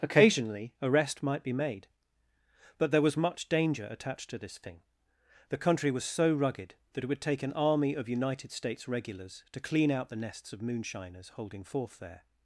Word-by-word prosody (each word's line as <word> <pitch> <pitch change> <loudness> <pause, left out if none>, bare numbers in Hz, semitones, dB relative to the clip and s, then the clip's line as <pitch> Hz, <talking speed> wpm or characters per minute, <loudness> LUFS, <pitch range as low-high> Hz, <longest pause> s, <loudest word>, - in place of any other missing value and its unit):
Occasionally 120 - +6
arrest 145 +2 +3
might 140 0 -1
be 130 - -3
made; 130 -8 -3 0.9
but 160 - +2
there 155 0 +5
was 155 -2 +4
much 170 +3 -1
danger 160 -9 +2
attached 130 +4 -8
to - - -7
this - - -12
thing; 85 -3 -16 0.7
the - - -3
country 160 -5 +3
was 130 -1 -3
so 165 -1 +3
rugged, 135 -10 -1 0.2
that 135 - -6
it - - -3
would 145 +1 -2
take 145 -3 -1
an 135 +1 -3
army 150 -2 +3
of 130 -5 -6
United 130 +2 -2
States 115 -2 -6
regulars 105 -7 -7
to 135 - -10
clean 155 +1 +3
out 130 -2 -2
the 120 - -10
nests 110 -1 -9
of 105 - -12
moonshiners 95 -6 -7
holding 100 -3 -11
forth 120 +1 -6
there. - - -15
135 Hz, 190 wpm, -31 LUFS, 115-150 Hz, 0.9 s, Occasionally